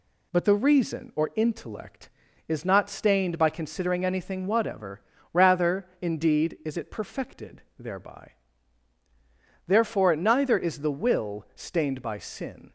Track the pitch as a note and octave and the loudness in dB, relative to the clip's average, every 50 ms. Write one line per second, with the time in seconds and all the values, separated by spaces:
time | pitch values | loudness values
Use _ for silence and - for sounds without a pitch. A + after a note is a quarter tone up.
0 | _ _ _ _ _ _ - F3+ - G#3 G3+ G3+ A3+ C#4+ D4 C#4 G#3+ - - F#2+ | _ _ _ _ _ _ -2 0 4 4 2 4 4 4 4 4 4 2 -4 -8
1 | - - _ D#3 D#3 D#3 - G#3+ A3 A#3 A3 - - A#2 G#2 - - - _ _ | -10 -8 _ -2 -2 -2 0 0 0 0 0 -2 -10 -10 -10 -10 -12 -14 _ _
2 | - - _ _ _ _ _ _ _ - D#3+ D3+ - F3+ F#3+ G3+ G3 - - - | -20 -20 _ _ _ _ _ _ _ -4 -4 -2 0 2 2 2 2 0 -10 -2
3 | - G#3+ G3 G3 F#3+ F3+ D#3+ D3 D#3+ D#3 - - D#3+ - - - F3 F3+ F3+ F3+ | 0 2 2 2 0 -2 0 2 0 0 2 -2 -8 -6 -6 -4 -2 -2 -2 0
4 | F#3 F#3 F#3 F#3 F3+ - F#3+ F#3 F#3 F#3 G#3+ A#3 G#3+ B2+ A2+ A2 A2 G2 G2 - | 0 -2 -2 -4 -4 -6 -8 -6 -4 -2 -2 0 -2 -2 -6 -8 -12 -12 -12 -14
5 | _ _ _ _ _ _ - F3 F#3 F3+ F#3 F3 F3 E3+ F3+ G3 F#3+ _ _ _ | _ _ _ _ _ _ 4 6 6 6 6 4 2 0 0 -2 -6 _ _ _
6 | - E3+ E3 D3+ E3 D#3+ D3+ D3+ D#3+ E3 - - - D#3+ D3+ E3+ - _ - - | -4 -2 -2 0 2 2 4 4 2 0 -4 -6 -8 -6 -6 -6 -8 _ -8 -8
7 | G#3 - - C4+ B3+ - - - A2 F#2 - - - _ _ - A#2+ A#2+ G2 F#2+ | -8 -6 -6 -8 -8 -8 -10 -14 -14 -14 -14 -20 -20 _ _ -12 -10 -8 -8 -8
8 | - - - - - - _ _ _ _ _ _ _ _ _ _ _ _ _ _ | -10 -14 -16 -16 -18 -20 _ _ _ _ _ _ _ _ _ _ _ _ _ _
9 | _ _ _ _ _ _ _ _ _ _ _ _ _ - F#3+ A3 A3+ - - G3+ | _ _ _ _ _ _ _ _ _ _ _ _ _ 2 2 2 2 2 0 2
10 | F#3+ F3+ D#3+ D3+ F3 G#3+ A#3 C4+ C#4+ B3+ A#3 F#3 - E3+ C3+ D3 C#3+ D3+ C#3 C#3+ | 4 4 4 2 2 2 2 2 2 2 2 2 0 -2 -4 -2 -2 -2 -2 0
11 | F#3 B3 G#3+ C3+ A2 G#2 G2+ G#2+ - _ _ - - - - F3 D3+ C#3+ C#3 C3 | 0 0 0 0 -2 -4 -8 -10 -12 _ _ -18 -16 -4 -2 -2 0 0 -4 -4
12 | A#2+ A#2 G#2+ G2+ - - - - F3 B2+ F2+ - - - | -6 -8 -8 -8 -10 -14 -12 -10 -12 -12 -12 -16 -20 -20